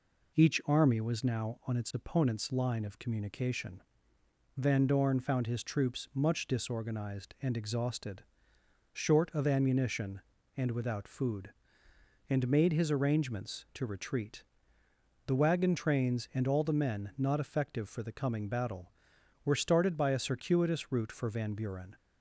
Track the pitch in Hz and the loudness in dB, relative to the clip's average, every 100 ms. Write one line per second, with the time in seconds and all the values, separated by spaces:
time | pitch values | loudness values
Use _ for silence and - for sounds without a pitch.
0 | _ _ _ - 160 - - 147 147 113 | _ _ _ 4 4 4 0 4 4 4
1 | 110 113 127 113 110 117 - 120 117 120 | 0 0 0 0 -4 -6 -4 -2 -2 -8
2 | - 170 135 107 - 127 127 117 104 - | -2 2 2 0 -4 -2 0 -2 -4 -6
3 | 120 110 104 - 127 123 113 92 _ _ | -4 -4 -4 -4 -4 -4 -8 -14 _ _
4 | _ _ _ _ _ - 135 139 135 139 | _ _ _ _ _ -2 2 4 4 4
5 | 139 131 - 131 117 120 - 147 131 - | 4 0 0 -2 0 -4 -4 0 0 -2
6 | - 135 151 165 - 127 - 117 110 110 | -8 0 0 0 -2 -4 -2 -6 -4 -6
7 | 104 98 - - 135 117 107 117 120 - | -6 -8 -12 -6 -2 -2 -2 -2 -2 -4
8 | - 98 - _ _ _ _ _ _ - | -8 -10 -16 _ _ _ _ _ _ -6
9 | - 156 170 156 143 135 135 131 123 - | 4 4 4 0 2 2 4 2 0 -2
10 | 101 98 _ _ _ - 127 117 117 104 | -6 -8 _ _ _ -4 -2 -2 -2 -4
11 | - - 131 101 98 _ _ _ - - | -8 -4 -4 -2 -8 _ _ _ -20 -20
12 | _ _ _ 131 123 143 175 151 160 143 | _ _ _ 0 4 4 4 2 2 2
13 | 139 151 135 107 101 - - - 117 98 | 2 2 0 -4 -8 -12 -14 -8 -6 -6
14 | - 127 104 - _ _ _ _ _ _ | -4 -4 -4 -12 _ _ _ _ _ _
15 | _ _ - 131 151 180 180 180 160 143 | _ _ -2 2 4 4 2 2 2 2
16 | 127 123 - 131 127 143 156 151 139 104 | 2 0 -2 -2 2 2 2 0 0 -2
17 | 101 - 135 147 143 151 143 120 101 - | -6 -2 0 0 0 -2 -2 -6 -6 -8
18 | 113 - 135 113 104 120 123 92 90 _ | -8 -4 -2 -2 -2 -2 -4 -6 -12 _
19 | _ _ _ _ - 143 - 165 185 156 | _ _ _ _ -2 0 4 4 4 0
20 | 139 135 - 127 - 175 170 165 - 123 | 0 0 -2 -6 2 2 2 -2 -2 -2
21 | 110 - 117 110 107 104 107 92 92 - | -2 -6 -6 -4 -4 -4 -6 -6 -12 -18
22 | _ _ | _ _